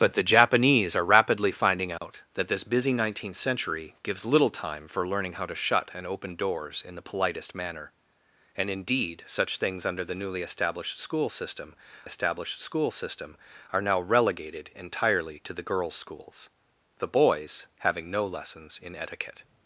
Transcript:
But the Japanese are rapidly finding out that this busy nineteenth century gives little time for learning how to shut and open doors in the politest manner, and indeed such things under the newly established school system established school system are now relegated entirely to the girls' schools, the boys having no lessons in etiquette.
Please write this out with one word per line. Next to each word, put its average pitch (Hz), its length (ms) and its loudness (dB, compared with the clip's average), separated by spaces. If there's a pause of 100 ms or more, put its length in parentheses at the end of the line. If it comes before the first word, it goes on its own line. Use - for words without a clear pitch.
But 107 120 6
the 92 180 2
Japanese 117 640 6
are 87 100 2
rapidly 104 460 6
finding 92 400 0
out 85 320 -10 (100)
that 95 140 -2
this 98 160 -2
busy 123 280 2
nineteenth 107 460 -2
century 80 640 -4
gives 98 240 -6
little 131 240 6
time 76 380 -6
for 90 200 -2
learning 95 260 -2
how 95 120 -4
to 87 80 -8
shut - 400 0
and 90 140 -8
open 92 280 -6
doors 85 480 -4
in 90 120 -12
the 87 80 -10
politest 92 500 -2
manner, 85 380 -8 (640)
and 98 120 0
indeed 95 600 -2
such - 320 -2
things 95 260 -2
under 90 180 -2
the 90 120 -4
newly 92 260 -4
established 85 580 -4
school 156 300 -2
system - 460 -8 (280)
established - 580 -4
school 156 300 -2
system 78 460 -8 (360)
are 95 100 2
now 101 180 2
relegated 87 760 2
entirely 87 680 0
to 85 100 -10
the 87 80 -8
girls' 90 320 -2
schools, - 560 -12 (480)
the - 80 -2
boys 85 600 2 (100)
having 85 320 0
no 104 160 0
lessons 80 560 -8
in 87 140 -12
etiquette. - 480 -10 (220)